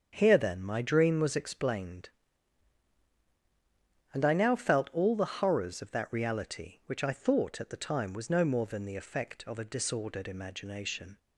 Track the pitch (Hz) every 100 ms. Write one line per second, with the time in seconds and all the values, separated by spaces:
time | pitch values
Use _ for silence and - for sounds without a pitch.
0 | _ - 214 190 101 90 95 110 120 156
1 | 165 160 151 147 - - 131 107 90 90
2 | - _ _ _ _ _ _ _ _ _
3 | _ _ _ _ _ _ _ _ _ _
4 | _ 139 147 165 226 247 - 143 131 165
5 | 196 220 185 - 196 147 90 - 101 120
6 | 107 117 117 110 92 - 80 - - 139
7 | 139 127 - 269 110 - - - - 151
8 | 101 98 113 170 165 123 107 107 98 98
9 | - 143 120 - - 117 110 127 - 120
10 | 107 95 95 95 95 92 98 101 101 -
11 | 95 104 _